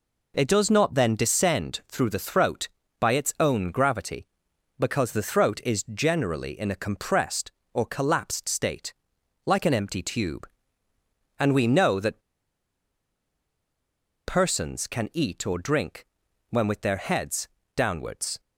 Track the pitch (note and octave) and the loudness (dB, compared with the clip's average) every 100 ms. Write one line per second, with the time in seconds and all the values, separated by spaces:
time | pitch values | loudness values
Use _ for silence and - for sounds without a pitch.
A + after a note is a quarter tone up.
0 | _ _ _ - C#3 G3+ G3+ G#3+ G3 C3+ | _ _ _ -2 2 2 4 4 4 2
1 | A#2 A2 A#2 - F3+ C3+ C#2+ - _ - | 2 2 0 2 2 2 -4 -10 _ -2
2 | A#2+ F#2+ - F#3+ B2 - - _ _ _ | -2 -2 -2 2 2 0 -12 _ _ _
3 | A#2 C3+ - - D#3 A#2+ F2+ G#2 C#3 A2 | 2 2 -2 0 2 2 0 0 0 0
4 | - C#2+ - _ _ _ _ - B2 - | -6 -10 -12 _ _ _ _ -4 -2 0
5 | B2 A2 - G3+ D3+ G#2 - G#2+ - G#2 | 0 0 0 2 2 2 -2 -2 -4 -2
6 | D3+ E3+ G2+ D#2 C2+ - G2+ F#2+ G#2 G2+ | 0 2 0 -2 -6 -4 -4 -2 -4 -6
7 | - F#3+ E2 - - _ _ - A2+ - | 0 0 0 -4 -8 _ _ -4 -2 -2
8 | C#3 D#3 - - - - G#2 C#2 - _ | 0 -2 -2 -6 -4 -2 -2 -4 -12 _
9 | _ _ _ _ - F#3+ F3 A#2+ G2+ F#2+ | _ _ _ _ -2 0 2 0 -2 -6
10 | - - F#2 C2+ - _ _ _ _ _ | -4 -2 -2 -4 -14 _ _ _ _ _
11 | _ _ _ _ C#3+ C3+ A#2 D3 F3 G2 | _ _ _ _ 2 4 4 4 4 2
12 | G#2+ - _ _ _ _ _ _ _ _ | -2 -4 _ _ _ _ _ _ _ _
13 | _ _ _ _ _ _ _ _ _ _ | _ _ _ _ _ _ _ _ _ _
14 | _ _ - F3+ F#3 - D2+ C2 - - | _ _ -2 0 2 0 -4 -6 -6 -4
15 | G#2+ E3 B2 F2 G#2+ F2+ F2+ D3 F2 - | -4 -2 -4 -4 -4 -4 0 -2 -2 -10
16 | _ _ _ _ _ A#2 G#2+ G#2 G#2 G2 | _ _ _ _ _ 0 0 0 -2 -2
17 | - E3 D2+ - - _ _ - A#2 E2 | -2 -2 -2 -8 -8 _ _ -2 -2 -2
18 | A#1 - - - _ | -8 -8 -8 -8 _